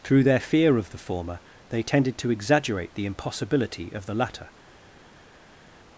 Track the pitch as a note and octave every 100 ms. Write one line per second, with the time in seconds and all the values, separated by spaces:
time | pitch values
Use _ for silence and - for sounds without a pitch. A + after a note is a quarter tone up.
0 | - C3+ C3+ C3 - D#3 D#3+ A#2+ G2 -
1 | - F2+ E2+ F2 - - - A#2 A2 C#3+
2 | B2+ A2+ A#2+ A2 G#2 D3 C#3+ G2 F2 -
3 | G2+ F#2+ - - G#2+ D3 A2 - F2 G#2+
4 | F#2 G#2+ A#2+ - - - - - - -
5 | - - - - - - - - -